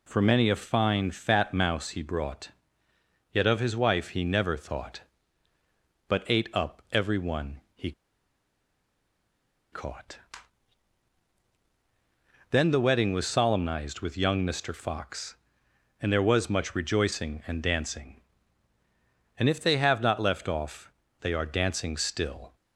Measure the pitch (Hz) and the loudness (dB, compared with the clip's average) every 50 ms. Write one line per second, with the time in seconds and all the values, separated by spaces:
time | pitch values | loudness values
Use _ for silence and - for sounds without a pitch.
0 | _ - - 107 101 107 117 123 120 107 101 - - - - 117 110 107 104 101 | _ -2 0 2 4 4 6 4 4 2 2 0 -2 -2 0 2 2 2 2 0
1 | 98 92 85 - - - 110 104 101 - - 92 92 87 82 78 - - - 90 | 0 -2 -4 -4 0 2 4 4 2 0 0 0 2 2 0 -2 -6 -8 -8 -8
2 | 80 73 90 82 76 69 69 - - - _ _ _ _ _ _ _ _ _ _ | -6 -4 -4 -4 -4 -4 -6 -10 -16 -20 _ _ _ _ _ _ _ _ _ _
3 | _ _ _ _ _ _ _ 107 95 107 113 110 123 120 107 117 123 117 98 90 | _ _ _ _ _ _ _ 2 4 4 2 2 0 -4 -2 0 2 2 2 2
4 | - - - 95 87 87 92 104 101 90 80 71 - - 78 67 60 - - - | -2 -4 -4 -2 -2 0 0 0 0 0 -4 -6 -6 -8 -8 -8 -8 -10 -16 -20
5 | - _ _ _ _ _ _ _ _ _ _ _ _ _ _ _ _ _ _ _ | -20 _ _ _ _ _ _ _ _ _ _ _ _ _ _ _ _ _ _ _
6 | _ _ 101 98 - - 120 113 110 - - 101 82 78 - - _ _ - 113 | _ _ -2 -2 0 0 0 0 0 0 -2 -2 -2 -2 -6 -16 _ _ -2 0
7 | 98 101 107 98 87 87 80 76 73 69 71 - _ _ _ _ - 82 - _ | 0 0 -2 -2 -2 -2 -4 -4 -6 -8 -12 -14 _ _ _ _ -8 -8 -8 _
8 | _ _ _ _ _ _ _ _ _ _ _ _ _ _ _ _ _ _ _ _ | _ _ _ _ _ _ _ _ _ _ _ _ _ _ _ _ _ _ _ _
9 | _ _ _ _ _ _ _ _ _ _ _ _ _ _ _ - - 73 - - | _ _ _ _ _ _ _ _ _ _ _ _ _ _ _ -10 -10 -10 -10 -12
10 | - _ - - - _ - - - _ _ _ _ _ _ _ _ _ _ _ | -18 _ -20 -20 -20 _ -20 -20 -20 _ _ _ _ _ _ _ _ _ _ _
11 | _ _ _ _ _ _ _ _ _ _ _ _ _ _ _ _ _ _ _ _ | _ _ _ _ _ _ _ _ _ _ _ _ _ _ _ _ _ _ _ _
12 | _ _ _ _ _ _ _ _ - _ - 127 156 170 147 139 120 127 131 120 | _ _ _ _ _ _ _ _ -6 _ 2 4 4 4 4 4 4 4 4 4
13 | 110 101 92 92 87 - - 131 117 117 110 95 87 82 82 78 76 73 - - | 4 2 2 0 -2 0 2 2 4 4 4 2 0 -2 -2 -4 -6 -8 -10 -8
14 | - 85 - 95 92 95 98 95 92 90 82 - - - 85 - - - 80 78 | -8 -8 -2 0 2 2 2 2 0 -2 -2 -4 -8 -10 -12 -8 -8 -8 -8 -8
15 | 82 - - - - - - _ _ _ _ _ _ _ _ _ _ _ _ _ | -10 -12 -12 -12 -12 -12 -16 _ _ _ _ _ _ _ _ _ _ _ _ _
16 | - 104 101 101 98 107 120 117 107 - 101 95 90 - - 92 85 - 107 107 | 0 2 2 4 4 4 4 2 2 0 -2 -2 -2 -2 -6 -6 -4 0 2 2
17 | 104 98 - - 85 76 76 76 - - 85 80 78 90 87 80 76 - - - | 2 0 0 -4 -6 -6 -6 -8 -8 -6 -6 -2 0 0 0 0 -2 -6 -10 -12
18 | - - - - _ _ _ _ _ _ _ _ _ _ _ _ _ _ _ _ | -14 -16 -20 -20 _ _ _ _ _ _ _ _ _ _ _ _ _ _ _ _
19 | _ _ _ _ _ _ _ - 117 135 156 165 - 170 151 135 139 143 135 110 | _ _ _ _ _ _ _ 0 2 2 2 2 0 0 2 4 4 2 2 4
20 | 113 117 107 113 107 101 90 - - 98 82 78 76 76 - - - - _ _ | 2 0 2 2 2 0 0 0 -2 -4 -2 -2 -4 -6 -10 -16 -20 -20 _ _
21 | _ _ _ _ - 90 85 80 80 78 - 92 92 95 87 - - 82 78 - | _ _ _ _ -4 -4 -2 -2 -4 -2 -2 0 0 0 -2 -4 -6 -6 -4 -4
22 | - - - - 82 71 65 - - - _ _ _ _ _ | -4 -6 -2 -4 -4 -4 -4 -12 -16 -20 _ _ _ _ _